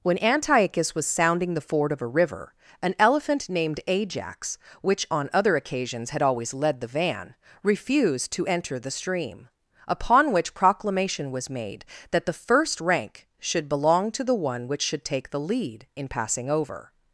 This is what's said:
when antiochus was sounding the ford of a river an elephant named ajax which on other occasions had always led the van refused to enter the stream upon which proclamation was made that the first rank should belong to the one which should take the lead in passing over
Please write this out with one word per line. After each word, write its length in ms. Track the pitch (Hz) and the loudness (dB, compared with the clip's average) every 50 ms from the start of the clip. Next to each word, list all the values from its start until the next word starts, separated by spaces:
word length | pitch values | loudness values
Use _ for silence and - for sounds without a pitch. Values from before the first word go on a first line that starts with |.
| _ | _
when 140 | 180 180 | 0 0
antiochus 760 | 196 220 220 262 302 - - 294 240 196 170 - 170 160 - - | 2 2 2 2 2 2 4 6 6 6 4 2 -2 -2 0 -2
was 100 | 160 151 | -4 -4
sounding 480 | - - - 170 165 170 175 180 180 170 | -2 0 2 2 2 4 2 0 -2 -2
the 140 | 156 - | -4 -2
ford 240 | - 160 151 147 147 | 0 0 2 2 2
of 100 | 147 139 | 0 -4
a 60 | 123 | -4
river 480 | 117 123 160 175 156 95 95 - - _ _ _ - - _ | -2 2 2 2 2 0 -10 -12 -14 _ _ _ -20 -12 _
an 140 | - 180 190 | -4 -4 2
elephant 520 | - 214 226 277 302 - - 294 277 - - | 6 6 6 6 4 0 0 -2 -2 -2 -2
named 320 | 185 170 165 156 151 - - | -2 0 0 0 -2 -4 -2
ajax 720 | - 185 196 220 185 - 120 90 87 - _ - - - _ _ - - - | -2 0 0 -2 -2 -6 -8 -8 -8 -12 _ -10 -10 -10 _ _ -20 -20 -4
which 240 | - 190 196 - - _ | 0 0 0 0 0 _
on 180 | 165 151 139 - | -2 -2 -2 2
other 240 | - 190 202 220 170 | 0 2 4 4 2
occasions 540 | 139 - - 151 127 127 117 127 117 117 117 | 2 0 -4 -6 -4 -4 -4 -6 -8 -8 -6
had 140 | 147 147 151 | -2 2 2
always 320 | 135 127 120 117 - - | 2 2 0 -4 -6 -4
led 260 | 131 147 156 143 123 | 0 0 0 0 -2
the 60 | 123 | -8
van 480 | 113 123 151 180 170 120 98 90 85 - _ _ - - - - | -6 -2 -2 -2 -2 -4 -6 -10 -16 -18 _ _ -20 -20 -2 0
refused 680 | 196 208 - - - 262 302 254 175 135 123 - - | 0 0 0 0 0 2 4 4 2 2 -2 -4 -6
to 160 | - - 165 | -4 -4 -2
enter 320 | - 180 175 170 - 139 127 | 0 -2 -2 -2 -6 -8 -6
the 100 | 113 135 | -6 -8
stream 600 | - - - 185 185 180 156 113 - 101 117 - _ _ _ _ _ _ - | -8 -6 -4 -4 -2 -2 -4 -6 -10 -14 -20 -20 _ _ _ _ _ _ -6
upon 440 | - - - - - 233 262 302 302 | -6 -4 -4 2 4 4 6 6 4
which 240 | 214 170 165 - _ | 2 2 0 0 _
proclamation 720 | - 196 185 196 - - 208 190 190 190 185 - - 147 135 | 4 4 4 4 4 -2 -2 0 0 0 -2 -2 -4 -6 -4
was 220 | 131 127 123 - | -4 -6 -6 -6
made 340 | 135 127 113 98 110 - - - - - - - | -6 -6 -6 -8 -10 -12 -16 -20 -20 -20 -8 -2
that 160 | - 175 - | -2 0 0
the 80 | - 160 | -2 -6
first 480 | - - - 240 277 320 302 - - | -6 0 2 4 4 4 0 -4 -4
rank 480 | 160 175 180 147 110 - _ - _ _ _ _ | 0 0 0 0 0 -6 _ -20 _ _ _ _
should 300 | - - - 175 156 139 | -8 -2 -2 -2 0 0
belong 420 | 147 143 143 156 165 180 196 226 | -2 2 4 4 4 4 2 -2
to 120 | 220 - 262 | -4 -4 0
the 100 | 247 254 | 0 0
one 340 | 214 165 135 120 123 120 120 | 0 0 -2 -2 -4 -4 -4
which 120 | 143 143 | -4 -4
should 240 | - - - 147 _ | -2 -4 -4 -6 _
take 280 | - 143 131 - - | -4 -4 -4 -4 -4
the 80 | - 143 | -6 -6
lead 460 | 147 165 233 262 202 127 107 - - _ _ | -4 -2 -2 -2 -2 -6 -8 -12 -20 _ _
in 120 | 147 139 127 | -10 -10 -6
passing 400 | - 127 110 107 - 131 120 135 | -4 -4 -4 -4 -4 -6 -2 -2
over 460 | 151 160 151 - 98 - - - _ _ _ _ | -2 -2 -2 -4 -8 -14 -14 -20 _ _ _ _